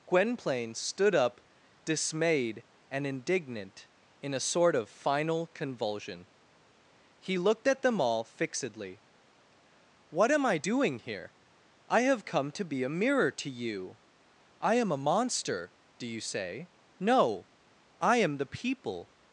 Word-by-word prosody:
Gwynplaine 180 Hz, -, +1 dB
stood 200 Hz, -, +2 dB
up, 120 Hz, -, +2 dB, 0.4 s
dismayed 155 Hz, -7 st, +1 dB, 0.3 s
and 135 Hz, +1 st, -3 dB
indignant, 130 Hz, -, -4 dB, 0.3 s
in 140 Hz, 0 st, -6 dB
a 130 Hz, -, -1 dB
sort 170 Hz, +7 st, +4 dB
of 105 Hz, -, -1 dB
final 160 Hz, +3 st, -1 dB
convulsion. 110 Hz, -, -6 dB, 0.9 s
He 185 Hz, 0 st, -3 dB
looked 215 Hz, +6 st, +2 dB
at 270 Hz, 0 st, +4 dB
them 245 Hz, -6 st, +3 dB
all 115 Hz, -1 st, +2 dB
fixedly. 110 Hz, -, -6 dB, 1.1 s
"What 205 Hz, -, +4 dB
am 300 Hz, -3 st, +4 dB
I 195 Hz, -9 st, +4 dB
doing 205 Hz, -, +1 dB
here? -, -, -10 dB, 0.5 s
I 220 Hz, -, +5 dB
have 260 Hz, -5 st, +3 dB
come 140 Hz, +2 st, -1 dB
to 205 Hz, -, -5 dB
be 140 Hz, -6 st, -3 dB
a 130 Hz, -, -1 dB
mirror 235 Hz, -, +3 dB
to 145 Hz, -, -7 dB
you! 115 Hz, -7 st, -7 dB, 0.6 s
I 220 Hz, -, +4 dB
am 235 Hz, -5 st, +2 dB
a 145 Hz, -, +1 dB
monster, 235 Hz, -, 0 dB, 0.2 s
do 125 Hz, -, -9 dB
you 115 Hz, -1 st, -7 dB
say? 175 Hz, +9 st, -6 dB, 0.3 s
No! 235 Hz, +7 st, +3 dB, 0.5 s
I 235 Hz, -, +6 dB
am 170 Hz, -11 st, +3 dB
the 140 Hz, -, -2 dB
people! 250 Hz, -, -6 dB
160 Hz, 135 wpm, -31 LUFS, -, 1.1 s, I